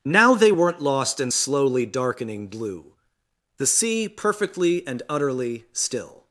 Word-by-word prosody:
Now 215 - +7
they 220 -3 +6
weren't 175 -4 +1
lost 135 -1 -1
in 125 -3 -2
slowly 135 -2 +1
darkening 120 -5 -5
blue. 100 -7 -10 0.7
The 135 - -4
sea 225 - +3
perfectly 195 -5 -2
and 125 -2 -7
utterly 130 -5 -3
still. - - -4
140 Hz, 135 wpm, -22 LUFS, 125-185 Hz, 0.7 s, Now